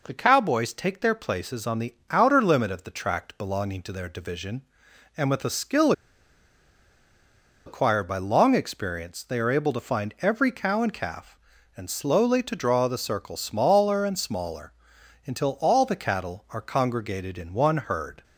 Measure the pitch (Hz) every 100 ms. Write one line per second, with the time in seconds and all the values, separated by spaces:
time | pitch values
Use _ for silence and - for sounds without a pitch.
0 | - - 240 277 196 117 117 - 180 190
1 | 226 220 - 92 - 120 117 113 117 _
2 | _ 170 247 277 208 139 107 92 - -
3 | 98 87 - - 98 98 101 95 90 95
4 | 87 85 90 87 98 123 _ _ _ -
5 | _ - 139 135 123 - - 277 311 175
6 | _ _ _ _ _ _ _ _ _ _
7 | _ _ _ _ _ _ - - 127 107
8 | 90 95 98 123 247 240 - - 95 85
9 | 85 - - 123 117 143 151 120 - 117
10 | 104 - 185 220 262 - 190 214 233 -
11 | 85 78 - _ _ - _ - 90 -
12 | 147 165 240 247 247 196 120 123 127 123
13 | - 104 - 85 - 104 135 202 202 202
14 | 202 190 - 95 85 78 76 _ _ -
15 | - _ - 123 143 135 160 247 262 185
16 | - 95 90 92 _ 113 - 139 127 117
17 | 101 95 92 90 85 98 147 156 - 87
18 | 71 - _